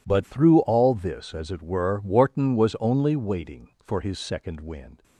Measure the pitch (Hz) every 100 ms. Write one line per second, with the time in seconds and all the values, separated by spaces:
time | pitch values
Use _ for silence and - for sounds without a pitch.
0 | - 98 - 127 165 160 - 117 127 113
1 | 87 64 - 80 80 90 78 92 90 101
2 | 101 104 135 - 135 120 110 - 113 135
3 | 147 151 104 92 82 85 - _ - 98
4 | 98 90 - 82 - 80 78 76 65 65
5 | _